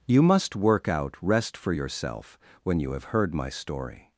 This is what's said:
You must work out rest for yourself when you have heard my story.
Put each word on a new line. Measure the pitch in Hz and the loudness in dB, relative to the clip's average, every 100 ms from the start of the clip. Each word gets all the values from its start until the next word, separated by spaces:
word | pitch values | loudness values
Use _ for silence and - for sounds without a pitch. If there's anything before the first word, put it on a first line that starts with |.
| - | 4
You | 127 | 6
must | 170 190 - | 6 4 0
work | 104 104 104 - | 0 2 4 2
out | 78 69 - | -2 -4 -4
rest | 85 110 110 | 0 0 0
for | - - | -8 -4
yourself | 82 69 - 65 55 - _ _ _ | -2 -4 -6 -8 -8 -16 _ _ _
when | - 85 | -2 0
you | 67 | -2
have | 69 | -6
heard | - 110 95 | -4 -2 -2
my | 78 67 | -4 -6
story. | - - 69 64 53 _ | -10 -10 -8 -10 -14 _